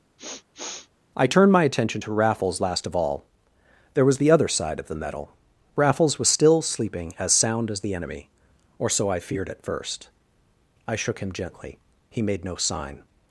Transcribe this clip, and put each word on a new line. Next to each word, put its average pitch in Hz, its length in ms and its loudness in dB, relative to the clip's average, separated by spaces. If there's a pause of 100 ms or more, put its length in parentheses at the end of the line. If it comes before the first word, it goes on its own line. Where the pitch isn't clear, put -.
(1160)
I 135 120 4
turned 196 240 8
my 180 120 6
attention 113 380 0
to 107 140 -8
Raffles 104 480 0
last 90 240 -2
of 87 100 -6
all. 71 300 -2 (680)
There 131 120 4
was 139 100 4
the 143 160 4
other 147 160 6
side 78 320 -4
of - 80 -14
the 80 80 -6
medal. 73 400 -8 (400)
Raffles 143 420 2
was - 120 0
still 160 320 4
sleeping 87 580 -6
as 92 140 0
sound 113 360 0
as 104 120 -6
the 101 120 -4
enemy 76 360 -8 (480)
or 120 120 -2
so 101 200 0
I 90 100 -2
feared 95 300 -6
at - 140 -14
first - 460 -8 (800)
I 113 80 -4
shook - 240 -6
him 98 140 -6
gently: - 460 -10 (300)
he 120 120 -6
made 98 240 -2
no 90 100 -8
sign. 71 480 -8 (260)